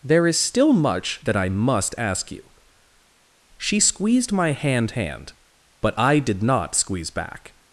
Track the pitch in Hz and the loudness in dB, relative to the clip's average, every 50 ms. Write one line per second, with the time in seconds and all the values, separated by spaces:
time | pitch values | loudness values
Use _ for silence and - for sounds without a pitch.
0 | - 131 156 170 170 170 165 - - - - 240 277 320 269 180 147 127 90 92 | 2 4 4 4 4 4 2 0 -2 0 2 4 4 6 6 4 4 2 0 0
1 | - - - - - 117 104 101 95 92 95 101 110 131 131 101 92 - - - | -4 -6 -10 -4 -2 0 0 2 0 0 0 0 0 2 2 0 -2 -4 -6 -4
2 | 117 104 92 - - - - - - _ _ _ _ _ _ _ _ _ _ _ | -4 -4 -4 -4 -6 -10 -12 -16 -18 _ _ _ _ _ _ _ _ _ _ _
3 | _ _ _ _ _ _ _ _ _ _ - - - - 202 214 208 - - - | _ _ _ _ _ _ _ _ _ _ -16 -8 -6 -2 0 2 2 0 0 0
4 | 185 214 240 254 240 - 202 190 175 160 139 - - 143 131 123 113 107 - 123 | 0 0 2 0 0 0 0 0 0 0 0 -2 -2 0 0 0 0 -2 -2 -6
5 | 101 76 67 55 73 - - _ _ _ _ _ _ _ _ _ - 110 - 107 | -6 -6 -8 -12 -16 -20 -20 _ _ _ _ _ _ _ _ _ -2 -2 0 2
6 | 117 135 151 151 135 120 104 92 107 120 131 113 82 71 - - - - 98 90 | 2 4 4 2 2 0 -2 0 0 0 0 0 -2 -2 -4 -4 -4 -4 -4 -6
7 | 80 - - 85 82 82 - - _ - _ _ _ _ | -6 -8 -8 -8 -10 -10 -14 -18 _ -20 _ _ _ _